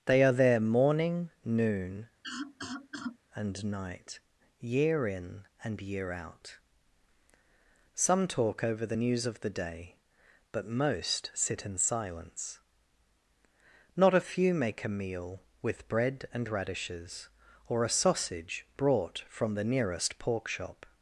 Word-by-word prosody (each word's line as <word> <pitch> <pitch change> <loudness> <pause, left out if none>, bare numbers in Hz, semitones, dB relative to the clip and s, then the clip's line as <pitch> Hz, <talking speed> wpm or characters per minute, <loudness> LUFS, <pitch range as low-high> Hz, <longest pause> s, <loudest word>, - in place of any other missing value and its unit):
They 130 0 +8
are 135 - +9
there 125 -2 +7
morning, 150 +10 +3 0.2
noon, 110 -2 0 1.3
and 100 -1 -5
night, 95 -3 -7 0.4
year 140 +2 +2
in 95 +1 -7 0.2
and 110 -3 -6
year 95 -2 -5
out. 85 -3 -11 1.4
Some 185 +1 +5
talk 120 - 0
over 115 0 -1
the 115 0 -3
news 120 +1 +1
of 115 - -6
the 105 - -3
day, 85 -2 -8 0.6
but - - -4
most 125 +3 0
sit - - 0
in 100 -2 -8
silence. 90 -5 -1 1.3
Not 185 +1 +8
a 180 - +8
few 180 +1 +2
make 115 -9 -1
a - - -1
meal 95 -2 -6 0.2
with - - -4
bread 125 +4 0
and 120 -1 -3
radishes, 95 -3 -5 0.4
or 120 -1 +1
a 115 - -2
sausage 95 - +2
brought 140 -1 +2
from 110 -2 -2
the 105 0 -2
nearest 115 -8 +1
pork - - -2
shop. - - -7
110 Hz, 125 wpm, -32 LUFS, 95-130 Hz, 1.4 s, are